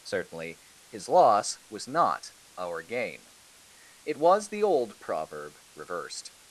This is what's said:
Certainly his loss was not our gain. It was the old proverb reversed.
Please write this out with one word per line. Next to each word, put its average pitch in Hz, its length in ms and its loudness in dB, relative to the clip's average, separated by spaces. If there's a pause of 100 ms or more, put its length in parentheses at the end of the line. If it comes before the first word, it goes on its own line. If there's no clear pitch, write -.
Certainly 82 560 -8 (280)
his 101 200 -12
loss 123 520 6 (100)
was 104 180 -10
not 131 460 0 (240)
our 87 260 -6
gain. 98 420 -8 (800)
It 151 120 -6
was 180 320 4
the 208 140 -2
old 135 360 0
proverb 76 600 -8 (160)
reversed. 76 580 -10 (160)